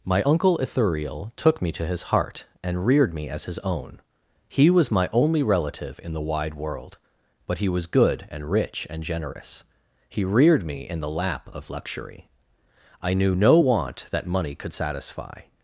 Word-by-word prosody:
My 95 +1 +2
uncle 165 - +4
Ithuriel 100 - -2
took 160 0 +3
me 85 -3 -1
to 85 - -5
his 90 +1 -3
heart - - -1 0.2
and 90 +2 -3
reared 130 - +5
me 75 -2 -6
as - - -5
his - - -4
own. - - -5 0.5
He 150 +5 +6
was 175 -9 +4
my 95 -3 +2
only 150 +6 +3
relative 90 - -1
in 85 - -8
the 80 - -4
wide 75 0 -3
world; 75 0 -8 0.5
but - - -3
he 105 - 0
was 90 -2 -1
good - - +3
and 75 0 -9
rich 105 +4 -1
and 80 0 -7
generous. 80 -4 -6 0.4
He 100 - -3
reared 125 - +6
me 70 -2 -7
in 85 -3 -5
the 75 - -4
lap 90 +4 -3
of - - -11
luxury. - - -9 0.7
I 90 0 0
knew 95 0 +2
no 110 - +7
want 110 - +2
that - - -3
money 90 -5 -2
could - - -9
satisfy. - - -5
90 Hz, 180 wpm, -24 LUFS, 80-120 Hz, 0.7 s, no